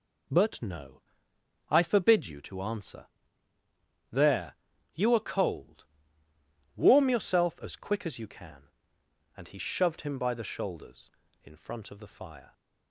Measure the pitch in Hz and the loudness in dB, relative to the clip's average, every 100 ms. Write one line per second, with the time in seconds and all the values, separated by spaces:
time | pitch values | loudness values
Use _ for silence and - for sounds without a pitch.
0 | _ _ _ 143 214 - 107 82 69 65 | _ _ _ 2 2 -2 -6 -6 -10 -18
1 | _ _ _ _ _ _ _ 156 175 208 | _ _ _ _ _ _ _ 0 4 2
2 | 196 220 101 73 - 95 98 113 - - | 6 4 2 -12 -8 -6 -4 -6 -8 -14
3 | - _ _ _ _ _ _ _ _ _ | -18 _ _ _ _ _ _ _ _ _
4 | _ 120 147 113 80 _ _ _ _ - | _ 4 4 4 -2 _ _ _ _ 0
5 | 220 233 - - 151 80 67 - _ _ | 2 2 0 0 0 -2 -12 -20 _ _
6 | _ _ _ _ _ _ _ 104 160 277 | _ _ _ _ _ _ _ 4 6 8
7 | 269 247 - 180 175 - - - - 202 | 6 0 2 2 2 -2 -10 -10 -4 -2
8 | 170 - 110 - 85 69 71 _ _ _ | -2 -6 -10 -12 -14 -16 _ _ _ _
9 | _ _ _ - 90 98 - - 175 156 | _ _ _ -16 -14 -8 -8 0 0 0
10 | 147 135 123 120 113 - 104 82 64 - | -6 -2 -2 -2 -6 -4 -6 -6 -12 -18
11 | - _ _ _ - 78 - 120 104 101 | -20 _ _ _ -20 -16 -10 -10 -10 -14
12 | 104 - 90 73 65 _ _ _ _ | -16 -12 -12 -12 -18 _ _ _ _